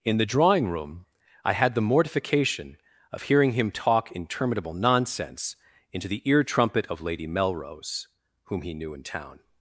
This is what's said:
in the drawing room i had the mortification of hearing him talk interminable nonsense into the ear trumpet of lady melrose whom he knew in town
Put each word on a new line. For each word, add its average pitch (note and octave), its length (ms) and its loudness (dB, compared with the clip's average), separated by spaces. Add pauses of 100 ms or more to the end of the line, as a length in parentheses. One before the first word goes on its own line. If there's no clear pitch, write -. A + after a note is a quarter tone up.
in A2 140 2
the A2 80 2
drawing D3 420 4
room E2 380 -6 (380)
i G2 80 0
had A#2+ 240 2
the A#2 60 2
mortification C3 960 0 (340)
of - 120 -12
hearing C#3 280 4
him A2 180 0
talk - 420 0
interminable F#2 640 -4
nonsense G2+ 840 0 (340)
into F#2 160 -6
the G2+ 160 -4
ear C#3+ 200 4
trumpet A#2 440 2
of D#2+ 140 -6
lady E2 260 -6
melrose D#2+ 800 -4 (380)
whom F#2 160 -6
he E2 120 -8
knew D#2 200 -8
in C#2 120 -12
town C#2 360 -12 (220)